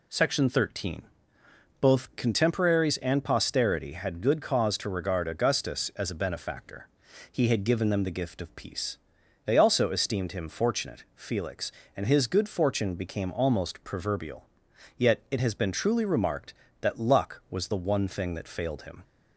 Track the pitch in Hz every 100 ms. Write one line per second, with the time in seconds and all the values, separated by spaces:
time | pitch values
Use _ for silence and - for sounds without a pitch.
0 | _ - 160 - 131 135 101 - 92 78
1 | - _ _ _ _ - _ _ 139 131
2 | - - 120 - 160 170 180 165 160 -
3 | 127 139 143 120 - 135 113 82 71 85
4 | 98 85 113 160 - 127 110 - 107 92
5 | 90 92 85 78 123 139 - 71 - -
6 | 90 85 95 85 - 73 - - - _
7 | _ - - - 120 113 98 117 107 101
8 | 95 90 85 - 87 - - - - -
9 | _ _ _ _ - 120 214 - 98 92
10 | - 104 90 95 80 - 120 113 65 57
11 | - _ - 107 80 65 - - - -
12 | 101 143 123 190 208 - 147 - 101 87
13 | 92 104 92 110 131 110 87 - - 95
14 | 98 101 80 65 _ _ _ _ - _
15 | 120 107 _ 127 123 101 98 - 196 233
16 | 214 147 87 71 - - _ _ 101 -
17 | 113 123 85 - _ 95 - 101 90 101
18 | 98 - 90 82 - - 82 76 - -
19 | - _ _